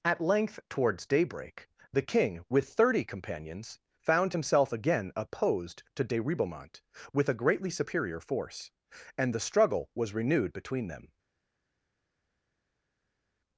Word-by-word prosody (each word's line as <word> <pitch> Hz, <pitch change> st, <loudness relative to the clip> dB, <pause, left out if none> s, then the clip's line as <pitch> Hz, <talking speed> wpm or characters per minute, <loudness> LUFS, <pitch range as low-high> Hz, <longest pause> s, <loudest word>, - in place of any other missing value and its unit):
At 170 Hz, 0 st, +3 dB
length 205 Hz, +5 st, +1 dB
towards -, -, 0 dB
daybreak -, -, -1 dB, 0.3 s
the -, -, +3 dB
king, 90 Hz, -, +1 dB
with 135 Hz, +1 st, +3 dB
thirty 225 Hz, -, +4 dB
companions, 90 Hz, +2 st, -10 dB, 0.2 s
found 175 Hz, +3 st, +3 dB
himself 145 Hz, -5 st, +3 dB
again 115 Hz, -, 0 dB
opposed 85 Hz, 0 st, -2 dB
to -, -, -1 dB
De 115 Hz, -, -2 dB
Ribaumont 110 Hz, -, -4 dB, 0.3 s
with 140 Hz, 0 st, +3 dB
a 120 Hz, -3 st, -4 dB
greatly 185 Hz, +8 st, +2 dB
superior 90 Hz, -, -3 dB
force, -, -, -6 dB, 0.5 s
and 130 Hz, -2 st, +1 dB
the 115 Hz, -, -3 dB
struggle 215 Hz, -, +3 dB
was 115 Hz, -4 st, -3 dB
renewed 120 Hz, +9 st, +1 dB
between 130 Hz, -7 st, -5 dB
them. 75 Hz, -5 st, -14 dB
135 Hz, 125 wpm, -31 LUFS, 105-170 Hz, 0.5 s, thirty